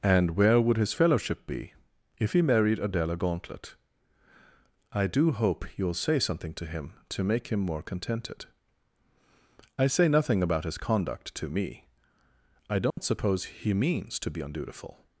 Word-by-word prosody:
"And 90 -4 +4
where 110 +4 +7
would 120 -1 +3
his 110 -1 +1
fellowship 165 -2 +2
be - - -8 0.4
if 110 +1 -1
he 175 - +6
married 110 -8 +4
Adela 85 -4 -1
Gauntlet? 85 -1 -5 1.2
I 100 -1 +1
do 150 - +3
hope 110 - -2
you'll 90 -3 -1
say 150 - +1
something 80 -7 -2
to 85 - -7
him 80 -3 -9
to 95 - -3
make 115 +6 0
him 110 -6 -1
more 80 -6 -3
contented. 115 +5 -6 1.3
I 130 - +4
say 170 +5 +4
nothing 145 -10 +3
about 85 -3 0
his 80 - -4
conduct 110 -6 -2
to - - -5
me. - - -5 0.8
I - - +1
don't - - -2
suppose 95 -3 0
he 105 - -3
means 135 - 0
to - - -4
be - - -6
undutiful." 75 +2 -10
100 Hz, 160 wpm, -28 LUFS, 85-120 Hz, 1.3 s, where